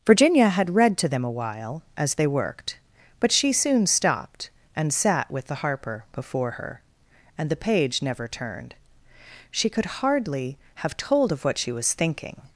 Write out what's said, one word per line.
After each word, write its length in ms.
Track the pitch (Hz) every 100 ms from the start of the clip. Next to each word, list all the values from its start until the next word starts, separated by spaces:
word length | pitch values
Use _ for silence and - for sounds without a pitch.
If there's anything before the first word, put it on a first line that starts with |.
Virginia 460 | - 214 302 330 220
had 240 | 185 175
read 240 | 190 233 190
to 100 | 160
them 160 | 131
a 80 | 123
while 520 | 120 113 107 113 156 _
as 200 | - 143
they 100 | -
worked, 520 | 151 139 92 - - - _ _ _ _
but 120 | 226
she 220 | - 285
soon 320 | 254 294 262
stopped, 640 | 196 - 180 127 - _ - _ _
and 160 | - 156
sat 380 | - 214 160 -
with 160 | 139
the 160 | - 143
Harper'' 440 | 151 135 - 110 -
before 360 | - - 135 123
her, 300 | - - - _ _ _ _ _ -
and 140 | 156
the 120 | 156
page 380 | 208 208 135 -
never 260 | 139 123 117
turned. 460 | - 120 95 123 - _ _ _ - - - -
She 180 | - 220
could 320 | - 180 -
hardly 560 | 269 285 208 139 127 139 -
have 220 | - 160 -
told 340 | - 285 247
of 140 | 143
what 140 | 143 -
she 120 | -
was 220 | 117 120
thinking 480 | - 165 147 - - -